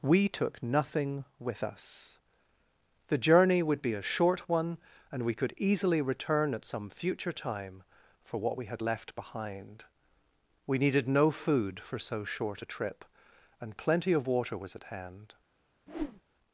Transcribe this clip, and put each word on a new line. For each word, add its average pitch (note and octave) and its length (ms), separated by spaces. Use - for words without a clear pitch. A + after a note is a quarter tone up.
We F3+ 240
took - 360
nothing C#3 600
with A#2+ 240
us. - 540
The D3+ 100
journey F3+ 420
would D3+ 220
be A#2+ 100
a G#2 80
short F3 480
one, E3 300
and B2 120
we A#2 120
could - 220
easily F#3+ 440
return C#3+ 540
at - 100
some G#2 240
future E3+ 440
time G2 500
for - 160
what A2+ 180
we A#2+ 100
had A2+ 160
left A2+ 360
behind. G#2 680
We C3+ 120
needed C3+ 300
no C#3+ 220
food G#2+ 500
for - 180
so G#2+ 260
short G#2 380
a - 60
trip, - 380
and A2 160
plenty E3+ 360
of C3+ 120
water B2 320
was F#2 160
at - 100
hand. F#2+ 520